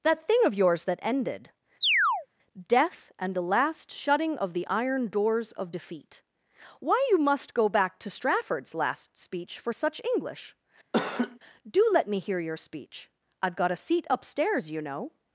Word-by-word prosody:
That 320 0 +2
thing 450 +6 +4
of - - +2
yours 175 -4 +3
that 180 -2 -1
ended, 245 +4 -3 1.2
'death 285 +9 +2
and 185 0 -4
the 180 - -1
last 265 - +1
shutting 295 +1 +1
of 195 -4 -3
the 175 0 -4
iron 245 +4 0
doors 220 +2 0
of 185 -3 -8
defeat', 170 -3 -13 0.6
Why 450 +4 +3
you 390 - +7
must 285 -4 +1
go 220 -3 +3
back 185 -1 +2
to 205 - -9
Strafford's 415 - -1
last - - -3
speech 180 -1 -8
for 235 - -4
such 310 - -2
English. - - -7 1.1
Do 410 - +5
let 335 - +4
me 205 -1 -1
hear 190 -1 -3
your 160 -1 -5
speech! - - -12 0.3
I've 185 -2 -1
got 180 -1 +1
a 175 - -2
seat 335 - 0
upstairs, 280 - 0
you 155 0 -5
know.'' 175 - -8
225 Hz, 165 wpm, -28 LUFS, 180-300 Hz, 1.2 s, you